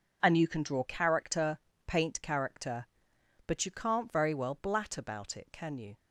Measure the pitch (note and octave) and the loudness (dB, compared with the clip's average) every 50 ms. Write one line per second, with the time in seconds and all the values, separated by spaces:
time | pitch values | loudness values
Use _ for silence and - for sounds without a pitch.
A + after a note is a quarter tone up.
0 | _ _ _ _ - F3+ E3+ E3 E3 - - D#3+ D3 - D3 C3 B2+ - - - | _ _ _ _ 4 6 8 8 6 4 4 -2 -2 0 0 -2 -2 -2 -2 0
1 | F3 E3 D#3+ D#3+ - - - E3+ D#3 D#3 D#3 - _ _ _ _ _ - - E3+ | 2 4 4 2 0 -2 -2 0 0 0 -2 -4 _ _ _ _ _ 0 2 2
2 | D#3+ D#3+ - - - - D3+ C#3 C3+ - _ - - C#3 A#2+ A#2+ A#2+ _ _ _ | 2 2 -2 -8 -4 -2 0 0 0 -2 _ -8 -6 -6 -6 -6 -8 _ _ _
3 | _ _ _ _ _ _ _ _ _ - E3 - - F#3+ _ - - A3+ A3+ A#3 | _ _ _ _ _ _ _ _ _ -4 -2 -2 -2 -4 _ -4 -2 0 0 0
4 | A#3 A#3 - D#3+ D#3 D#3 D#3 C#3 B2+ B2+ C#3 - - G3 G3+ G#3+ G#3 - - - | -2 0 0 2 2 2 0 0 -2 -4 -4 -4 -2 -2 0 0 -2 -4 -8 -8
5 | B2+ - G#2+ G#2 G2+ - - G#2 - _ - - E3+ D#3 D3 B2+ A2 G2+ G#2 _ | -6 -6 -8 -8 -8 -10 -10 -12 -12 _ -12 -10 -8 -8 -6 -8 -8 -12 -14 _
6 | _ _ | _ _